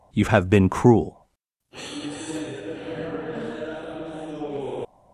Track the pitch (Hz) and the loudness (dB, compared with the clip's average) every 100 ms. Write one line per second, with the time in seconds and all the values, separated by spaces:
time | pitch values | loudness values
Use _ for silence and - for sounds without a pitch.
0 | _ - 101 113 92 104 95 - 127 110 | _ 0 4 4 6 6 6 6 6 6
1 | - - _ _ _ _ _ - - 294 | 4 -10 _ _ _ _ _ -16 -12 -10
2 | 294 - - 156 139 - 160 156 156 165 | -10 -10 -8 -8 -8 -10 -10 -10 -8 -8
3 | 165 147 156 - - - - - 160 160 | -6 -8 -8 -8 -8 -8 -10 -10 -12 -12
4 | 160 160 160 151 147 139 131 127 - _ | -12 -12 -12 -8 -8 -6 -6 -8 -10 _
5 | _ | _